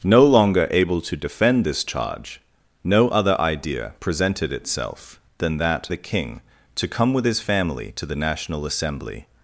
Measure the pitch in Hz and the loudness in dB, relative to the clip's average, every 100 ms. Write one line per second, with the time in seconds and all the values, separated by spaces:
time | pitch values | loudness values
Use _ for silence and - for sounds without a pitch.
0 | 92 117 139 123 104 92 78 90 87 87 | 6 8 8 8 6 4 2 2 2 0
1 | - 78 76 - 113 127 80 69 - 67 | -4 -6 -8 0 2 2 0 -4 -6 -6
2 | 55 50 - - _ _ _ _ 90 104 | -6 -8 -14 -20 _ _ _ _ 2 4
3 | 123 107 98 92 82 78 76 64 55 - | 4 2 2 2 0 -2 -4 -6 -6 -6
4 | - 78 92 98 76 67 - - 55 50 | -4 0 0 0 -4 -6 -6 -6 -6 -10
5 | - - _ _ 82 78 82 80 - 87 | -18 -20 _ _ -4 0 0 -2 -4 -10
6 | - 101 64 58 _ _ _ - - - | -4 -4 -4 -12 _ _ _ -8 -6 0
7 | 120 131 120 110 - 101 87 64 50 - | 0 2 0 -2 -2 0 0 -4 -10 -10
8 | 73 71 78 76 - 78 73 - 78 71 | -6 -4 -2 -4 -6 -6 -4 -4 -4 -6
9 | 55 50 - _ | -10 -12 -16 _